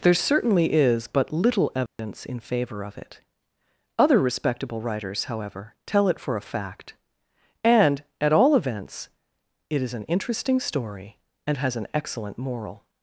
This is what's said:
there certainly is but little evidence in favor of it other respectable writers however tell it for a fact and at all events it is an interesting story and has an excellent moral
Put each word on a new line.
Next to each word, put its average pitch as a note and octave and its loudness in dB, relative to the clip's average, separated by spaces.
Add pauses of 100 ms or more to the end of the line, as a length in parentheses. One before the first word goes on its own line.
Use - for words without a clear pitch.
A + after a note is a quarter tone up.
there F3+ 4
certainly G3+ 2
is B2 4
but - 0
little F3+ 2
evidence A2+ -6
in B2 -6
favor A#2 -6
of G2+ -10
it - -16 (800)
other C4+ 6
respectable A#2+ -2
writers G#2+ -4
however G#2+ -8 (100)
tell G3+ 4
it F3 0
for B2 -4
a G2+ -4
fact - -8 (680)
and F3 4 (160)
at D3 2
all A#3+ 6
events A#2+ -4 (600)
it C#3+ 0
is A#2+ -4
an A2 -6
interesting A#3 0
story G#2 -6 (300)
and C#3+ -2
has B2+ -2
an A2 -4
excellent A2 -6
moral A#2 -8 (180)